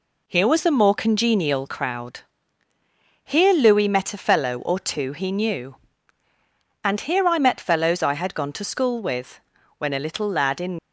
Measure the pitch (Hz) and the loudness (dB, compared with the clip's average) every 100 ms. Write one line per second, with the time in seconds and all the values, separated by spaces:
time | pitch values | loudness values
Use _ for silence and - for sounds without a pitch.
0 | _ _ _ 175 208 320 349 277 202 202 | _ _ _ 0 2 2 2 4 4 4
1 | 226 214 233 220 151 135 135 - 131 120 | 0 2 2 2 2 -2 -4 -6 -4 -4
2 | 120 - _ _ _ _ _ _ _ _ | -10 -14 _ _ _ _ _ _ _ _
3 | _ _ - 302 381 359 233 208 208 196 | _ _ -2 2 4 6 6 4 2 0
4 | - 202 - 180 131 127 - 185 - - | -2 -6 0 2 2 -4 -2 -4 -4 -4
5 | 135 147 185 196 220 160 127 135 _ _ | -6 -4 -6 -2 -2 -4 -8 -16 _ _
6 | _ _ _ _ _ _ _ _ 202 202 | _ _ _ _ _ _ _ _ -2 -2
7 | - 370 370 330 262 - - 160 160 175 | -2 0 2 2 2 0 -2 0 0 0
8 | 151 147 185 - 143 - 202 - 254 240 | -2 -2 -4 -4 -6 -6 -10 -2 -2 -2
9 | 196 123 127 - _ _ _ _ 147 139 | -4 -4 -8 -20 _ _ _ _ -4 -4
10 | 151 - 208 170 139 139 180 175 _ | -6 -4 -2 0 0 -2 -6 -6 _